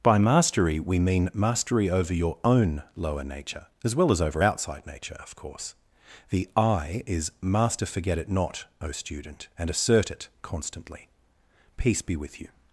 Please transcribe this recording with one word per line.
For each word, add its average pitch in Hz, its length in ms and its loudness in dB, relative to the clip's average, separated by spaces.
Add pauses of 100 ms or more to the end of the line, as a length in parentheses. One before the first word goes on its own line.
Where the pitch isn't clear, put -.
By 110 140 8
Mastery, 104 600 4
we 87 180 0
mean 90 340 4
mastery 110 560 0
over 90 240 0
your 85 320 -2
own 107 380 4 (140)
lower 76 280 -6
nature, 69 440 -12 (160)
as 117 120 -2
well 165 160 4
as 85 80 4
over 78 240 2
outside 80 460 -2
nature, 71 320 -14
of - 160 -18
course. - 400 -14 (540)
The 92 260 0
"I" 107 500 2
is 82 360 -4
Master 104 440 0
forget 87 320 -4
it 82 120 -6
not, 92 360 -2 (160)
O 73 120 -6
student, 73 640 -12
and 85 120 -4
assert 107 400 2
it - 200 -14 (120)
constantly. - 680 -12 (680)
Peace - 260 0
be 90 140 -4
with 73 240 -10
you. - 80 -12 (260)